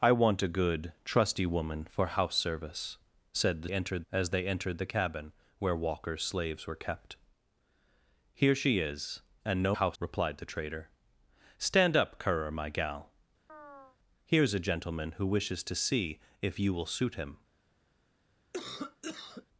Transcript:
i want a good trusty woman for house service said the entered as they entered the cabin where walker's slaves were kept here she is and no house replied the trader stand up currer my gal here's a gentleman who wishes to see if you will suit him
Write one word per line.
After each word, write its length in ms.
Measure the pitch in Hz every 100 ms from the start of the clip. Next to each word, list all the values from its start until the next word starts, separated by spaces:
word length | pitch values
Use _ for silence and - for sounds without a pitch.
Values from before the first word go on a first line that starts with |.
i 80 | 120
want 300 | 123 113 98
a 60 | 92
good 460 | 90 87 80 82 -
trusty 400 | - 123 104 -
woman 380 | 90 85 78 78
for 240 | 80 - 87
house 280 | - 90
service 640 | - 87 80 78 - - - _ _ _
said 280 | - 101 82
the 80 | 87
entered 320 | 95 92 92 82
as 180 | 95 87
they 160 | 92 92
entered 320 | 92 95 85
the 80 | 95
cabin 460 | 110 90 78 76 - _ _
where 180 | 95 85
walker's 460 | 82 78 - 78
slaves 460 | - 95 82 80 -
were 100 | 80
kept 380 | - 82 - - _ _ _ _ _ _ _ _ _ _ _
here 220 | - 139
she 240 | 135 139 104
is 440 | 76 73 - - _ _
and 200 | 110 92
no 120 | 95
house 280 | 101 92 -
replied 400 | - - 82 73
the 100 | -
trader 400 | - 78 80 78 _ _ _ _ _ - _
stand 360 | - 196 180
up 220 | 147 104 -
currer 340 | - 82 78
my 200 | 78 76
gal 400 | 76 76 73 - _ _ _ _ 311 294 285 269 _ _ _ _
here's 300 | 160 131 98
a 120 | 87
gentleman 440 | 85 85 82 80 -
who 100 | 95
wishes 340 | 101 - 87
to 140 | - 87
see 440 | - 131 85 76 - _
if 160 | 98 -
you 160 | 101
will 140 | 87 80
suit 260 | - 123
him 240 | - 71 73 _ _ _ _ _ _ _ _ _ _ _ 359 - - - _ 320 - - - _